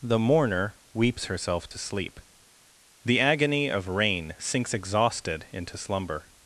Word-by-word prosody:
The 120 -2 +2
mourner 110 - +3 0.2
weeps 115 +1 +1
herself 90 -2 -3
to - - -14
sleep. - - -6 0.8
The 120 +1 +4
agony 145 +1 +4
of 95 -4 -2
rain 90 -4 +1
sinks 120 +2 -1
exhausted 105 -5 0
into 90 -2 -9
slumber. 90 -6 -5
105 Hz, 130 wpm, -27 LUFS, 90-125 Hz, 0.8 s, The